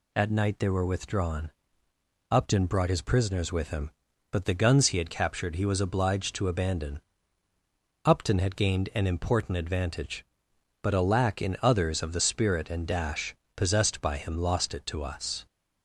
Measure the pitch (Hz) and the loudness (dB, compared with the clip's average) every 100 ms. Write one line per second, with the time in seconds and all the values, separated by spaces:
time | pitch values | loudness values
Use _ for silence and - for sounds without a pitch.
0 | _ 107 104 107 104 101 101 95 90 90 | _ -2 0 2 0 0 0 0 0 -2
1 | - 104 85 78 78 _ _ _ _ _ | -2 -2 0 -2 -6 _ _ _ _ _
2 | _ _ _ 123 - 101 90 98 90 90 | _ _ _ 0 2 0 2 0 0 -2
3 | - 127 107 95 82 85 76 80 76 _ | 2 2 2 -2 -2 -4 -4 -4 -6 _
4 | _ _ _ 104 95 90 110 139 131 92 | _ _ _ -4 -2 2 6 6 4 0
5 | 82 - 87 - 90 82 101 95 95 95 | -4 -2 -2 -2 -6 -2 0 0 0 2
6 | 92 101 - - 95 90 92 90 73 73 | 2 0 -4 -4 -2 0 -2 -2 -4 -8
7 | _ _ _ _ _ _ _ _ _ _ | _ _ _ _ _ _ _ _ _ _
8 | - 170 - 95 95 - 98 95 95 110 | 2 4 4 2 2 2 2 2 0 0
9 | 95 87 - 113 - 90 82 92 90 - | 0 0 0 0 0 -4 -2 -2 -2 -4
10 | 73 - _ _ _ _ _ _ 104 95 | -8 -10 _ _ _ _ _ _ 0 2
11 | 90 113 120 - 101 92 123 110 82 80 | 4 4 2 0 -4 2 2 4 2 -2
12 | 82 85 - - 110 85 76 85 82 90 | -4 -2 -2 0 0 0 -2 -6 -2 -2
13 | 80 - - - _ - 92 104 107 - | -2 -6 -8 -12 _ -4 2 2 2 0
14 | 78 71 - 82 87 87 - 78 - 80 | -4 -4 -4 -2 0 0 -2 -6 -8 -6
15 | 69 - - - - _ _ _ | -6 -8 -8 -8 -12 _ _ _